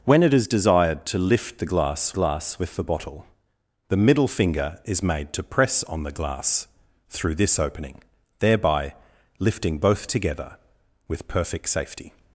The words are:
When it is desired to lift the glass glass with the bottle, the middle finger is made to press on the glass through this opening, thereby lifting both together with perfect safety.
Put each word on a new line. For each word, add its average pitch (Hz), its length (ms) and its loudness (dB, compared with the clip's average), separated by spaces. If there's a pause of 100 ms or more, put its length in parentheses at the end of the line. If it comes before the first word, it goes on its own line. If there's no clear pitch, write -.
When 151 200 6
it 151 100 6
is 123 140 4
desired 90 600 4
to - 120 -2
lift 92 400 0
the - 80 -2
glass 76 480 -2
glass 78 460 -4
with - 180 -4
the 87 80 -4
bottle, 78 400 -6 (640)
the 92 80 0
middle 131 320 4
finger 78 560 -2
is 98 180 -4
made 78 300 -2
to - 100 -6
press - 420 0
on 82 180 -8
the 73 100 -6
glass 71 560 -6 (400)
through - 280 -4
this 95 220 0
opening, 71 440 -6 (380)
thereby 80 540 2 (440)
lifting 92 400 0
both 98 320 2
together 85 500 -6 (500)
with - 200 -8
perfect - 420 -4
safety. - 420 -8 (240)